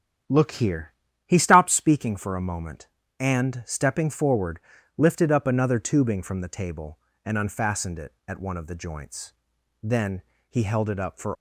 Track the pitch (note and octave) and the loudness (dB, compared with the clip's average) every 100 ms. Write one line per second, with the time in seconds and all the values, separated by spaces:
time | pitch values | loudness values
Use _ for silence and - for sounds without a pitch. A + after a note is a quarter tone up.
0 | _ _ _ C#3 D3+ - A2+ D#2+ D#2+ _ | _ _ _ 2 2 0 -2 -2 -10 _
1 | _ _ _ F3+ - F#3 F3+ - - D3 | _ _ _ 2 8 8 8 0 2 2
2 | A#2 G2 G2+ F#2 F#2 E2+ E2 D2 - _ | 0 -4 -4 -4 -4 -6 -8 -12 -20 _
3 | _ _ C3 C3 C3 B2 - - C#3 E3+ | _ _ 0 0 0 -4 -8 0 0 2
4 | D#3 - D3 A#2+ F2 E2 _ - _ - | -4 0 2 2 0 -6 _ -20 _ 2
5 | D#3+ - D#3+ D3 C3+ B2 B2+ A#2+ - D3 | 2 4 2 2 2 0 2 0 2 2
6 | A#2+ G2 - F#2+ F2+ - F2+ D#2+ D2+ D2+ | 2 -2 -4 -6 -6 -8 -8 -8 -12 -14
7 | _ _ G2+ G#2+ G2+ - G#2+ G#2 F#2+ E2 | _ _ -4 -2 -2 -2 -2 -2 -6 -8
8 | D2 _ - F#2+ F#2+ F2+ D#2+ E2+ F2 D#2 | -12 _ -12 -8 -6 -8 -8 -10 -8 -10
9 | C#2 - - _ _ _ _ _ A2 A#2+ | -12 -14 -16 _ _ _ _ _ -4 -2
10 | G2+ F#2+ _ _ _ B2 G#2 A2+ G#2+ G2 | -2 -6 _ _ _ -2 0 0 -2 -4
11 | F2+ - G#2 - | -6 -6 -8 -6